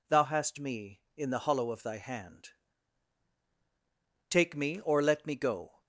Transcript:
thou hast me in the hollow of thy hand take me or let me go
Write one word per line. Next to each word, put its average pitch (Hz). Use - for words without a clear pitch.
thou 151
hast 147
me 110
in 143
the 127
hollow 123
of 110
thy 110
hand 98
take 170
me 147
or 147
let 147
me 151
go 104